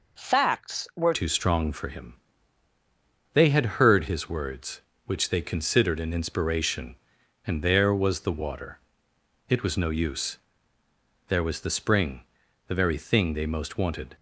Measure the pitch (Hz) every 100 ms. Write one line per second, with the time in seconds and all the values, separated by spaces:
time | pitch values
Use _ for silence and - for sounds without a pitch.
0 | _ - - 254 254 127 - - - -
1 | 165 160 80 - 92 85 80 73 71 71
2 | 62 - _ _ _ _ _ _ _ _
3 | _ _ _ 143 160 147 117 - 123 98
4 | 76 82 - 82 69 67 - - _ _
5 | - 92 - 90 - 87 - 123 92 78
6 | 82 85 82 - 82 82 80 - 71 -
7 | _ _ _ _ - 80 87 95 101 101
8 | 98 90 - 76 76 65 - - _ _
9 | _ _ _ _ _ 123 95 87 82 80
10 | 80 65 - - _ _ _ _ _ _
11 | _ _ _ 90 82 80 82 - - 104
12 | 78 65 - _ _ _ _ 90 90 76
13 | - 113 85 78 78 80 73 - 90 73
14 | 67 -